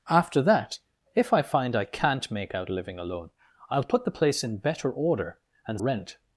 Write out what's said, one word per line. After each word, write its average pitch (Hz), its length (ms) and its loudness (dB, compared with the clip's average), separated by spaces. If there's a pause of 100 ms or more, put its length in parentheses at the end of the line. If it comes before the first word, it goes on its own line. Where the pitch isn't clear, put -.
After 165 320 4
that, 151 380 2 (360)
if 240 160 2
I 208 120 4
find 127 320 0
I 101 100 2
can't - 460 -2
make 101 240 -6
out 95 160 -4
living 92 260 -4
alone, 87 320 -6 (400)
I'll 135 140 0
put 247 220 0
the - 80 -2
place 147 320 0
in 110 140 -4
better 147 320 -2
order 131 500 -2 (260)
and 104 160 -4
rent. 110 400 -4 (180)